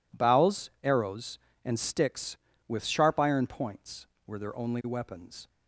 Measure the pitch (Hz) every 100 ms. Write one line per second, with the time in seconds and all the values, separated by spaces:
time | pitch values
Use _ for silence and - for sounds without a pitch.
0 | _ - 120 127 180 202 - _ 139 135
1 | 101 101 - - _ _ 123 117 - -
2 | 139 - - - _ _ - 113 - -
3 | 156 151 147 139 123 - 120 98 - -
4 | - _ - 107 104 120 120 120 120 123
5 | 117 90 87 - - _